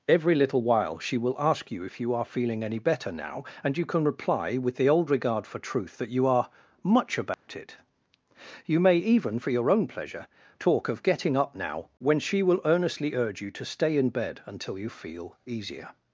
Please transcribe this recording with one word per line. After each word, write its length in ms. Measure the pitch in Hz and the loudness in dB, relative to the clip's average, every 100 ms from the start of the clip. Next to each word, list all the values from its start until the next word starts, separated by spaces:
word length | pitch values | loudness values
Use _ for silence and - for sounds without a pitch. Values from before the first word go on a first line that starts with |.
| - | 4
Every 260 | 170 156 | 4 6
little 300 | 156 135 135 | 4 4 2
while 340 | 117 113 82 80 | 4 2 2 -4
she 200 | - 123 | -4 -2
will 220 | 120 135 | 0 0
ask 300 | 147 156 - | 0 0 -4
you 140 | 95 | -8
if 160 | 92 - | -8 -6
you 140 | 120 | -4
are 120 | 120 | -2
feeling 380 | 120 127 120 113 | -4 -2 -2 -2
any 160 | 110 113 | -4 -2
better 320 | 165 160 107 | -2 -2 -4
now, 320 | 80 73 95 - - | -8 -8 -10 -12 -6
and 140 | 143 143 | -4 -2
you 80 | |
can 180 | 175 170 | -2 0
reply, 540 | 151 - - 131 85 127 | 0 0 -2 0 0 -2
with 180 | 127 127 | -2 2
the 120 | 135 | 4
old 200 | 160 156 | 4 2
regard 340 | 135 120 110 | 0 0 -2
for 140 | - - | -6 -12
truth, 380 | - 123 90 - | -6 -6 -6 -8
that 100 | 117 | -4
you 160 | 123 | 2
are 240 | 131 123 120 _ _ _ | 4 4 0 _ _ _
"much 380 | 175 240 - - | 4 4 4 -4
about 360 | 98 92 - | -4 -8 -8
it." 220 | - - - _ _ _ _ _ - - - | -14 -14 -20 _ _ _ _ _ -20 -20 -14
You 140 | - 160 | 0 4
may 180 | 185 175 | 6 6
even 440 | 196 233 113 113 | 4 4 4 -2
(for 120 | - | 0
your 220 | 120 120 | 0 2
own 160 | 214 151 | 2 0
pleasure) 400 | - 76 - - _ - _ | -6 -10 -10 -14 _ -20 _
talk 300 | 180 135 - | 2 2 0
of 140 | 113 | -2
getting 340 | - 160 165 135 | 0 0 2 0
up 180 | 139 | 0
now, 360 | 98 85 78 - _ | -4 -6 -6 -10 _
when 180 | 131 151 | 0 0
she 240 | - 196 | 2 0
will 180 | 185 175 | 2 2
earnestly 500 | 151 175 175 - 147 | 2 2 0 -2 -4
urge 260 | 123 113 98 | -2 -2 -4
you 120 | 101 | -10
to 120 | - | -10
stay 320 | 107 - 160 147 | -12 -2 0 2
in 120 | 127 | 0
bed 320 | 123 98 76 - | 0 -6 -8 -14
until 300 | 98 - 98 | -10 -8 -8
you 120 | 110 | -8
feel 480 | - 80 85 87 _ - | -10 -12 -12 -12 _ -10
easier. 480 | 117 98 69 73 - _ | -8 -8 -12 -16 -20 _